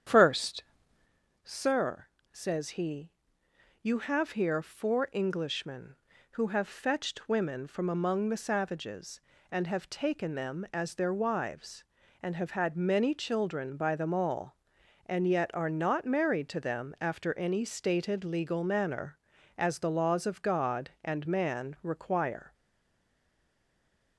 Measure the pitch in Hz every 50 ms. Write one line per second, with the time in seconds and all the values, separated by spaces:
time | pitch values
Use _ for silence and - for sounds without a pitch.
0 | _ - - 226 190 151 127 - - - - - - _ _ _ _ _ _ _
1 | _ _ _ _ _ _ _ _ _ - - - - 269 269 254 180 127 - -
2 | - _ _ _ _ _ _ - - 185 170 156 147 - - - 175 160 151 143
3 | 160 165 _ _ _ _ _ _ _ _ _ _ _ _ _ _ - 220 240 226
4 | - - 285 294 320 - - 214 190 165 156 156 160 - - - - 214 233 247
5 | 269 - - 202 190 190 175 170 160 147 - - - 156 135 127 113 123 139 _
6 | _ _ - - - _ - - 226 196 202 208 196 - - - - 254 269 -
7 | - - - - - - 226 220 190 151 135 127 135 147 - - 180 180 175 175
8 | 175 180 190 196 208 214 226 214 - - 214 202 196 185 180 160 - 110 104 92
9 | - - - - _ _ _ _ _ _ - 185 185 170 196 185 - _ - -
10 | 277 302 294 - 196 160 151 135 131 127 135 170 202 - - 170 170 165 - -
11 | 185 180 185 196 220 226 226 180 131 104 73 73 - - - - - _ _ _
12 | _ - _ _ - 180 175 165 180 165 - 190 180 170 156 175 180 185 190 202
13 | 226 269 302 - - - 240 220 214 180 165 147 131 131 139 143 156 156 156 151
14 | 160 160 175 185 185 160 127 - - - _ _ _ _ _ _ _ - _ _
15 | _ - 180 180 180 180 180 175 170 - - 175 165 160 156 156 165 185 254 330
16 | - 254 262 294 320 320 240 160 143 - - 165 127 127 120 120 127 139 - _
17 | 165 165 160 - - 170 - - 175 175 185 202 233 - - - - 190 175 175
18 | 170 - 202 196 190 170 165 170 165 143 170 170 170 180 196 208 202 170 131 -
19 | - 143 - _ _ _ _ - - - _ - 175 175 160 - - 165 160 165
20 | 165 165 170 175 - 214 185 - - 208 185 160 135 123 123 120 139 - - _
21 | - 160 156 151 147 160 180 190 185 156 123 123 127 135 147 - - 170 160 -
22 | - - 190 175 160 127 110 - - - _ _ _ _ _ _ _ _ _ _
23 | _ _ _ _ _ _ _ _ _ _ _ _ _ _ _ _ _ _ _ _
24 | _ _ _